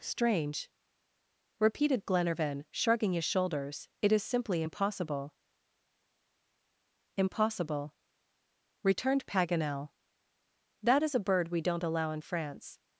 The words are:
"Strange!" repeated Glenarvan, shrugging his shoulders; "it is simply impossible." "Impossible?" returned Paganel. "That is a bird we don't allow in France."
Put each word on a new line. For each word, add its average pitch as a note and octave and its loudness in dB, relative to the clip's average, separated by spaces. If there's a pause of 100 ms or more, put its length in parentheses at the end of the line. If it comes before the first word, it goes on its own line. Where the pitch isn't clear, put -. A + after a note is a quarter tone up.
"Strange!" E3+ 0 (880)
repeated A#3 2
Glenarvan, E3 0
shrugging A3+ 2
his E3+ 0
shoulders; D3+ -2 (140)
"it G#3 4
is G#3+ 4
simply G#3 0
impossible." D#3 -4 (1800)
"Impossible?" E3+ -2 (880)
returned C4 2
Paganel. D#3 0 (920)
"That C4 4
is D#4 -2
a A3+ 2
bird F#3 2
we E3+ 0
don't E3+ 0
allow D#3+ 0
in D#3 -4
France." - -6 (180)